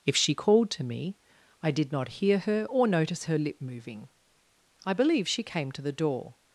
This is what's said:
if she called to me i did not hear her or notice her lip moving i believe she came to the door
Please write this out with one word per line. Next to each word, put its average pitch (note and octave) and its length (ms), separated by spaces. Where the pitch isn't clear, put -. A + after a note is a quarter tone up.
if C#3 100
she - 200
called G#3+ 380
to C#3 120
me B2 320
i D#3+ 100
did C#3+ 200
not C3 160
hear G3 200
her G#3+ 280
or B3+ 200
notice E3+ 380
her D#3+ 140
lip D3 220
moving A#2+ 480
i F#3+ 80
believe B3+ 340
she - 160
came C#3 280
to C#3+ 100
the C#3+ 100
door C#3 440